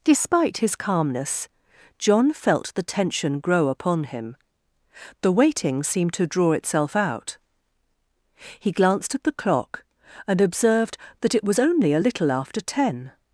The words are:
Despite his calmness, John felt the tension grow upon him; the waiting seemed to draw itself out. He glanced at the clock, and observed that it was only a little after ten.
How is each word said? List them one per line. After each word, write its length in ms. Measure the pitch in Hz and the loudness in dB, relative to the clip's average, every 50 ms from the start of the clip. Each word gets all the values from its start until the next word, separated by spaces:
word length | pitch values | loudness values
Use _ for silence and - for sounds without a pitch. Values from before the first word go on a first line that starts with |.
| _ | _
Despite 540 | - 294 - - - 359 339 330 262 - | 4 4 4 2 0 0 2 2 0 0
his 180 | - 233 208 - | -2 -2 -2 -2
calmness, 720 | _ - - 190 170 156 143 123 123 139 - - - - - _ _ _ _ _ - - - _ _ | _ -4 -2 0 0 0 0 -2 -4 -4 -6 -6 -8 -8 -12 _ _ _ _ _ -20 -20 -20 _ _
John 340 | - 214 208 220 247 294 302 | 2 4 4 4 4 2 0
felt 400 | - - 226 165 - - - - | 0 0 0 0 0 -2 -6 -6
the 100 | 196 180 | -6 -6
tension 560 | - - 202 196 170 - - - 151 143 143 | -4 -2 -2 -2 -2 -2 -2 -2 -2 -2 -2
grow 280 | - 175 180 175 156 | 0 0 2 2 2
upon 380 | 135 131 _ - 180 175 165 151 | 0 -2 _ -2 -2 -2 -2 -2
him; 300 | 123 - 120 113 113 123 _ _ _ _ _ _ _ _ _ _ _ _ - - - - _ | -6 -8 -10 -10 -10 -14 _ _ _ _ _ _ _ _ _ _ _ _ -20 -20 -20 -12 _
the 100 | - 190 | 0 2
waiting 520 | 180 170 220 320 196 - - 156 131 135 151 | 4 4 4 4 2 0 -2 -2 -2 -2 -2
seemed 300 | - - 190 175 170 - | -2 -2 0 -2 -2 0
to 120 | - 180 | -2 -4
draw 280 | 156 - 180 175 165 156 | -2 0 0 2 2 2
itself 420 | - - - - 156 147 147 - | 0 -2 -2 -2 0 -2 0 0
out. 420 | 208 208 165 117 110 - - - _ _ _ _ _ _ _ _ _ _ _ _ _ _ _ _ _ _ _ _ _ - - - _ | -2 -2 -2 -4 -6 -10 -14 -16 _ _ _ _ _ _ _ _ _ _ _ _ _ _ _ _ _ _ _ _ _ -20 -20 -20 _
He 120 | - 208 | -6 -4
glanced 420 | 170 - 190 185 196 - - - - | 2 2 4 4 2 0 -4 -6 -8
at 100 | 269 - | -4 -4
the 80 | 311 | -4
clock, 540 | - - - 208 160 127 - _ - - _ _ _ _ _ - - - - | -4 -2 -2 0 0 0 0 _ -14 -16 _ _ _ _ _ -20 -20 -12 -4
and 140 | - 196 180 | -2 2 2
observed 560 | 202 180 - - - 226 220 226 226 - - _ - - - _ | 2 2 2 2 2 2 2 2 0 -2 -6 _ -18 -20 -10 _
that 140 | - 180 - | -2 0 0
it 80 | 226 - | 0 0
was 160 | 202 208 - | 2 2 2
only 340 | 254 320 349 330 214 147 147 | 2 2 2 4 2 4 2
a 60 | 156 | 2
little 340 | 170 165 - - 165 143 | 2 0 0 0 0 0
after 280 | 131 131 131 - - 220 | 0 -2 -4 -6 -8 -8
ten. 520 | - - - 277 285 233 131 123 127 131 _ _ _ _ | -8 -6 -2 -2 -2 0 -2 -6 -10 -14 _ _ _ _